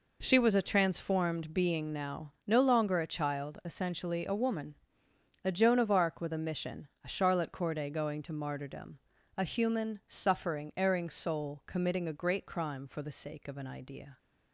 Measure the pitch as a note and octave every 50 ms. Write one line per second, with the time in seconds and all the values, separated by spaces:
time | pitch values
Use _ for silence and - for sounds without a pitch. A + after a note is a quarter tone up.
0 | _ _ _ _ - - C4 C4 A#3 A3+ G3 G3+ - - - G3+ G3 F#3+ F3+ -
1 | - - F#3+ F#3 F3 E3+ E3+ E3 D#3+ D#3 D#3 F#3+ F3+ F3 E3+ D#3+ D#3 D#3 D3+ D3
2 | C#3+ C#3+ C#3+ D3 D#3 D3 _ _ _ - G#3+ B3 C4+ C4 B3 A#3 A3 G3 F#3 F3
3 | D#3+ - - - D#3+ C#3+ C#3+ C#3 C#3+ D3 D3 - _ E3+ - - F#3+ F3+ F3 -
4 | - F3 E3+ E3+ E3+ - G3 G#3 A#3+ C4 A3 D#3+ C#3+ D3+ D3 _ _ _ _ _
5 | _ _ _ _ _ _ _ _ - F#3+ F3+ F3 A3 A#3 B3 B3 A#3 G3+ G#3 F#3+
6 | E3+ E3 - - E3+ D#3 D#3+ D#3+ D#3+ D#3+ D3+ - - B2+ - - D#3 - _ _
7 | - - - - G3 F#3 F#3 F3+ E3 - - - F3+ E3 D#3 D#3 D3 D3 D3 D#3
8 | D3+ D3+ D3 D3+ D3 - D#3 D3+ D3 D3 D3 C#3 C#3+ C#3 - - - - D#3 -
9 | _ _ _ _ _ _ _ - F#3+ - - - A3+ A3+ A3+ A3+ A3 A3 A3 G3+
10 | _ _ - - - G3+ F#3 - - F3+ D#3 D3 D3 D3+ _ - F#3+ F#3+ F#3 F3
11 | F3 E3 - - - F3+ D#3+ D3+ D3 C#3+ D3 C#3+ _ - - F3+ F3 F3+ F3 F#3
12 | F3 E3 D3+ - - F3 F#3 G3+ _ - - F3+ E3 D3+ C#3+ C3 C#3 C3+ - D#3
13 | C#3 D3+ - - - D3 D#3 D3 _ - C3+ C#3 C3+ C3 C3 C3 C3 C3 C3+ -
14 | - C#3 C3 _ _ _ _ _ _ _